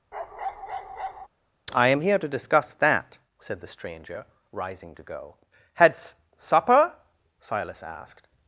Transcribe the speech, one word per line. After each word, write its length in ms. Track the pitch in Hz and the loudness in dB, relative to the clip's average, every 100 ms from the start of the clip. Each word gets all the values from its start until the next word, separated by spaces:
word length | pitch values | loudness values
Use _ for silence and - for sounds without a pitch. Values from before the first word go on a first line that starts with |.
| _ - - 415 - - - 740 784 762 762 - 762 _ _ _ - | _ -12 -12 -8 -8 -8 -10 -10 -10 -10 -10 -10 -20 _ _ _ -4
"I 160 | 131 123 | 2 4
am 120 | 139 | 4
here 180 | 175 202 | 2 0
to 100 | 151 | -2
discuss 460 | 135 - 151 - | -6 2 2 2
that," 440 | - 151 117 - - _ _ | 0 2 2 -2 -20 _ _
said 220 | - 95 | -10 -10
the 60 | 87 | -10
stranger, 580 | - 87 82 82 85 - _ _ | -12 -12 -12 -12 -12 -14 _ _
rising 420 | 101 92 95 85 78 | -8 -8 -10 -16 -18
to 80 | |
go. 320 | 78 76 71 _ _ _ _ | -12 -10 -10 _ _ _ _
"Had 180 | - 170 | 6 6
s 260 | 120 - - _ _ | 6 -14 -16 _ _
supper?" 560 | - 160 - 262 339 - _ _ _ _ | 2 2 6 6 4 -2 _ _ _ _
Silas 420 | - 107 87 87 | -6 -4 -4 -10
asked. 460 | 80 78 60 - _ _ | -14 -14 -16 -20 _ _